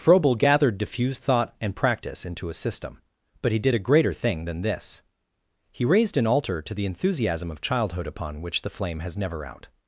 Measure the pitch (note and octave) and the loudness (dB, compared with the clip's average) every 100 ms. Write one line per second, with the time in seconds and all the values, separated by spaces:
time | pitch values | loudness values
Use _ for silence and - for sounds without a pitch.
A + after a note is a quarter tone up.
0 | - F#3 D3 A#2 C#3 D3 C3+ F#2+ G#2 - | 6 6 6 4 4 6 4 0 -6 -2
1 | B2 C3+ - B2 A#2 _ G#2+ - C3 A2+ | -2 -2 0 0 0 _ -6 0 0 0
2 | D#2 - F2+ E2+ E2+ - A#2+ - C#2 - | -4 -4 -4 -6 -4 -2 0 -2 -6 -12
3 | _ _ _ _ B2 A2 B2+ A#2 G2 D3+ | _ _ _ _ -2 0 2 0 4 4
4 | B2 D#2 A#2+ E2 E2 E2 G#2 F#2+ - - | 4 0 -2 -2 -4 -4 -2 -2 -6 -8
5 | _ _ _ _ _ _ _ - A#2+ G3 | _ _ _ _ _ _ _ -2 2 4
6 | A3+ C#3+ A2+ C3 C#3 E2+ - G2+ G2 F2+ | 4 2 2 2 0 -4 -4 -4 -4 0
7 | F#3+ E3 G#2 E2 E2+ D#2 - B2+ G#2+ F2+ | -2 0 0 0 -4 -6 -4 -2 -2 -2
8 | D#2 - D#2 D2+ E2+ - - - F2+ D#2+ | -6 -6 -8 -6 -6 -6 -6 -4 -4 -4
9 | F2 G2+ F#2+ D#2+ C#2 - - _ | -6 -4 -4 -4 -8 -12 -20 _